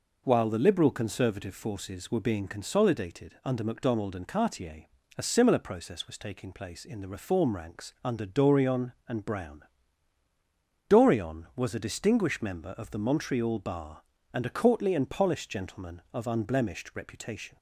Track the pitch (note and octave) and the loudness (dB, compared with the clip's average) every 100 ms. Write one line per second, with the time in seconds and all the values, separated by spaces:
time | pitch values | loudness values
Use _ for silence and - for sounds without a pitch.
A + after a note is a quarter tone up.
0 | _ _ - A#2+ A2 G#2+ E3 F#3+ D3 - | _ _ 2 4 4 4 4 6 4 4
1 | A2+ - A#2+ G2+ G2+ - A2+ G2+ - F#2 | -4 2 0 0 -10 -8 -8 -8 -10 -12
2 | - A#2 A2 G#2+ G2 G#2 - G3 G#3+ D3 | -4 -2 0 -2 -4 -8 -2 4 4 2
3 | F2+ - F2 _ C#3+ A#2+ G#2+ A2+ C3+ A2+ | -4 -10 -20 _ -6 -2 -4 0 0 0
4 | G2+ F#2+ F2+ G3 A3+ - E2+ D#2 _ _ | -2 -6 -4 -2 -2 -4 -12 -14 _ _
5 | _ - - - A#3+ C#3 - F2+ - F2 | _ -10 0 6 6 4 0 -12 -10 -14
6 | - - G#2+ G2 F#2+ - F#2 E2+ - A2 | -14 -12 -12 -12 -14 -12 -14 -14 -12 -10
7 | F#2+ G2 - F#3 D3+ F#2 D#2+ - - _ | -10 -12 0 2 2 0 -8 -16 -18 _
8 | C3 A2+ G2+ C#3 C#3 C#3+ C3 B2+ B2 _ | -6 -4 -2 4 6 6 4 0 -4 _
9 | - A2+ G2+ G2+ D#2+ D2+ _ _ _ _ | -8 -6 -4 -6 -8 -14 _ _ _ _
10 | _ _ _ _ _ _ _ _ _ G#3 | _ _ _ _ _ _ _ _ _ 8
11 | C4 B2+ E2 D#2+ E2 - B2 A#2+ G#2+ - | 8 4 0 -10 -12 -4 -2 -2 -6 0
12 | G3 A#3+ E3+ - G#2+ E2+ F2+ G#2 G#2+ - | 2 2 0 -2 -4 -6 -10 -12 -8 -4
13 | G#2+ D#3 - B2+ A2+ A2+ G2+ F2 D#2 D#2 | -2 -2 0 -2 0 -4 -4 -8 -10 -16
14 | _ _ _ B2 B2 - A#3+ A#3+ G3 E3 | _ _ _ -6 -6 2 4 4 0 0
15 | B2+ - G3 D3 - G#2 F#2 - F2+ F2 | -2 0 0 0 -4 -8 -8 -10 -12 -14
16 | _ C3 A#2 A2+ G#2+ C3+ A2 E2 - G#2 | _ -8 -4 -4 0 0 0 -6 -12 -12
17 | - - - G#2 - _ | -14 -14 -12 -12 -14 _